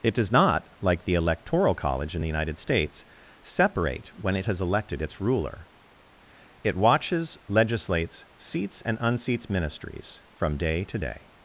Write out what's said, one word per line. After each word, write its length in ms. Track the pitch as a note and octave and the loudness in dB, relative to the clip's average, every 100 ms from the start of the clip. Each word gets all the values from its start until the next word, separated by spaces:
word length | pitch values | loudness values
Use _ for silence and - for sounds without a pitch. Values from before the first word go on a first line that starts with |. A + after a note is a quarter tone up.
It 120 | - | 2
does 160 | B2 G2+ | 2 4
not, 380 | B2 F3+ D#2 - - | 6 6 2 -2 -2
like 260 | F#2+ F2 | 2 2
the 80 | - | 2
Electoral 640 | F2 E2+ D#2+ - E3 F3+ | 2 2 0 0 2 2
College 400 | F2 D2 C2 D#2 | 2 -2 -2 -4
in 80 | F2+ | -4
the 120 | D#2+ | -2
United 240 | D#2 D#2 D#2 | -2 -2 -4
States, 460 | - C3+ A2+ - - - - - | 0 0 0 -6 -14 -20 -20 -16
separate 720 | - - F#3+ - D#2 - - | -6 2 2 2 -2 -4 -12
when 240 | - G2 F#2+ | -4 -2 0
it 100 | F#2+ | 0
has 160 | F2+ | -2
elected 400 | F2+ G2+ - D#2+ | 0 0 -2 -6
its 180 | D#2 - | -6 -2
ruler; 500 | G2 B2+ C#2+ - - - - - - - - - - - | 0 0 -2 -8 -18 -20 -20 -20 -20 -20 -20 -20 -20 -4
it 140 | G#2+ F2+ | -2 4
watches, 640 | A2 C#3+ - E3 E3 - - | 4 4 2 -2 -2 -8 0
legislates, 800 | G#2 A2+ A2+ - F2 E2 - - - | 2 4 0 0 0 0 -6 -12 -10
seats 460 | - E3+ G3 - | -4 -4 -4 -4
and 180 | - A2 | -4 -2
unseats 500 | A#2 A#2+ - A#2+ - | 0 0 0 -2 0
ministries, 720 | F#2+ D2+ - G1+ - - - - | -2 -2 -6 -12 -12 -12 -14 -18
from 240 | - D#2 D2 | -4 -2 0
day 280 | D#2+ D#2+ | 0 0
to 160 | G2 A2 | -2 -4
day. 320 | C#2 A1 - - | -6 -8 -18 -20